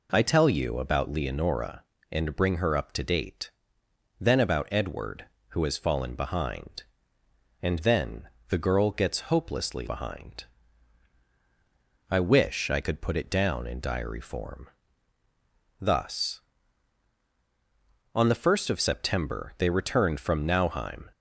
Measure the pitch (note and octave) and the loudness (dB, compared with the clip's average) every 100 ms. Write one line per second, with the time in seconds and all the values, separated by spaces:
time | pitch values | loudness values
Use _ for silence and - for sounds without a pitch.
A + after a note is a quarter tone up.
0 | _ F#2+ A#2 D#3+ D#3+ D#2+ B1 A#1 C2 C#2+ | _ 0 4 4 4 4 0 -4 0 0
1 | - D2+ C2+ C#2 E2+ B1 G1+ - _ _ | 0 -2 -2 0 0 0 -4 -10 _ _
2 | _ D#2+ D#2 D2 F#2+ E2+ E2+ D2 - - | _ -2 -2 2 2 2 0 0 -2 -6
3 | C#2 F2 - _ - _ _ _ _ _ | -2 -2 -2 _ -14 _ _ _ _ _
4 | _ _ - C3 G2+ D#2 - G2+ F#2+ A1 | _ _ 4 4 4 0 0 0 0 -4
5 | G#1+ - - _ _ F2+ D2+ - E2+ C#2+ | -8 -10 -18 _ _ -2 0 0 0 0
6 | B1 B1 C#2 F2+ C2 G1+ G1+ - - _ | -2 -6 -4 -2 -4 -6 -14 -18 -20 _
7 | _ _ _ _ _ _ F2+ E2+ F#2+ A2+ | _ _ _ _ _ _ -2 0 2 2
8 | A#1+ A1 - _ _ F2 F#2+ G2 G#2 - | 0 -8 -16 _ _ -2 2 2 2 2
9 | F#2 - - E3 - B1+ - B1+ - - | -2 -2 0 0 0 -6 -4 -6 -6 -6
10 | - - - - - _ _ _ _ _ | -6 -10 -14 -18 -20 _ _ _ _ _
11 | _ _ _ _ _ _ _ _ _ _ | _ _ _ _ _ _ _ _ _ _
12 | _ F#2 F2+ C3+ - - - C#2+ - D#2 | _ 0 4 4 4 -2 -2 0 0 -4
13 | - D#2+ - F#2+ G2 C2 A#1+ B1 C2 A#1+ | -2 -2 0 0 2 -2 -6 -6 -4 -4
14 | A#1 A1+ - A#1 G#1 - B1 _ _ _ | -6 -8 -8 -10 -10 -14 -18 _ _ _
15 | _ _ _ _ _ _ _ _ F#2+ D2 | _ _ _ _ _ _ _ _ 2 2
16 | - - - - _ _ _ _ _ _ | 0 -6 -6 -6 _ _ _ _ _ _
17 | _ _ _ _ _ _ _ _ _ _ | _ _ _ _ _ _ _ _ _ _
18 | _ A2+ A#2 A#2 E3+ G3+ - G2 - - | _ 2 4 4 2 2 0 0 0 0
19 | - G2 D2 A1 - - F2+ F2+ - C3 | 0 0 0 -6 -10 0 2 2 2 2
20 | F#2+ D2 - D#2 D2+ F2+ F2 C2+ G1+ - | 2 0 0 0 2 2 2 -2 -8 -10
21 | - _ | -16 _